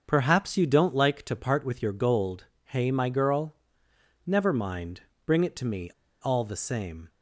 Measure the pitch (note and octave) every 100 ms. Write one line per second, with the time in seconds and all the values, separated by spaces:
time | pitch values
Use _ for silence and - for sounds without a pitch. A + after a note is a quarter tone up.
0 | - D3 C3 F3+ - - D#3+ C#3 F3 C3
1 | C#3 D3 - A#2 B2+ C3+ B2 A#2+ G#2+ G2
2 | B2 A#2 F#2+ F#2 - _ _ B2+ B2+ C3+
3 | B2+ B2+ C#3 C#3+ D#3 _ _ _ _ _
4 | _ _ - G3+ G3 C3+ G2 F2+ E2+ F2+
5 | _ _ - E3 F3 - B2+ G2 E2+ _
6 | _ _ C3 B2+ G#2+ G2+ - A#2+ F#2 D#2+
7 | D#2+ _